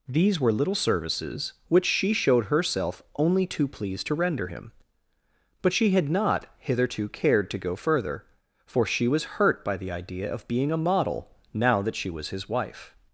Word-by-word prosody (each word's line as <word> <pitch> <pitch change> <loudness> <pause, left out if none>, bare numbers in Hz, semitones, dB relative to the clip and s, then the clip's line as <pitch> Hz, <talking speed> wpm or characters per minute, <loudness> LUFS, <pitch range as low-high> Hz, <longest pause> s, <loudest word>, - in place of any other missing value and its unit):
These 170 +8 +3
were 120 -5 +4
little 140 - 0
services 80 - -1
which 180 +2 +5
she 195 +3 +3
showed 125 - +4
herself 155 - 0
only 180 +5 +3
too 145 -5 -1
pleased 100 -3 -6
to 150 - 0
render 160 - -1
him, - - -11 0.9
but 185 - +3
she 220 0 +4
had 185 -6 +3
not 195 +6 +1
hitherto 125 -5 -1
cared 100 -2 +2
to - - -3
go 90 -2 -4
further, 155 - -1 0.4
for - - +1
she 120 - +1
was 150 +5 +2
hurt 205 - +2
by 100 -1 -1
the 95 0 -7
idea 90 +3 -6
of 115 -3 -8
being 130 +5 0
a 160 - +1
model 175 0 0 0.2
now 120 -1 +3
that 110 +2 -3
she 95 - -3
was 80 -3 -7
his 95 0 -7
wife. - - -5
130 Hz, 185 wpm, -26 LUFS, -, 0.9 s, which